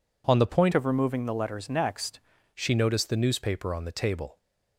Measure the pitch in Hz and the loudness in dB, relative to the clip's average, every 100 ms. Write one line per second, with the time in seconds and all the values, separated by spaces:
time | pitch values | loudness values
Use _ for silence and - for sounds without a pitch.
0 | _ _ - 123 117 - 180 170 131 131 | _ _ 2 4 4 4 4 4 2 0
1 | 135 127 120 113 107 104 101 139 135 - | 0 0 -4 -4 -4 -6 -4 -2 -2 -4
2 | - - _ _ _ - - 117 113 110 | -12 -12 _ _ _ -8 0 2 2 0
3 | - 113 123 123 107 95 92 85 85 - | -2 0 0 0 -4 -4 -4 -6 -6 -4
4 | 110 87 76 _ _ _ _ | -2 -2 -8 _ _ _ _